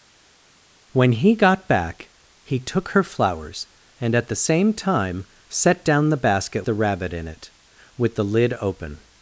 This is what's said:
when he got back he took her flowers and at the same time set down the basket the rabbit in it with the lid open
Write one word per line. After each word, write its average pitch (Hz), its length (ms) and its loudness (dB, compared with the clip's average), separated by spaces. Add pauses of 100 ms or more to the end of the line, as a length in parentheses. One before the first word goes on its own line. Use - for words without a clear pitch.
(920)
when 127 200 4
he 165 240 4
got 190 320 2
back 85 420 -2 (320)
he 135 160 -4
took 175 320 -4
her 196 140 2
flowers 85 640 -4 (320)
and 117 160 0
at 120 120 0
the 113 80 -4
same 190 380 0
time 95 500 -2 (260)
set - 340 0
down 151 260 2
the 151 80 0
basket 101 480 -2
the 117 80 0
rabbit 98 400 -2
in 82 120 -8
it - 260 -16 (440)
with 117 200 -2
the 107 80 0
lid 117 360 2
open 85 400 -6 (220)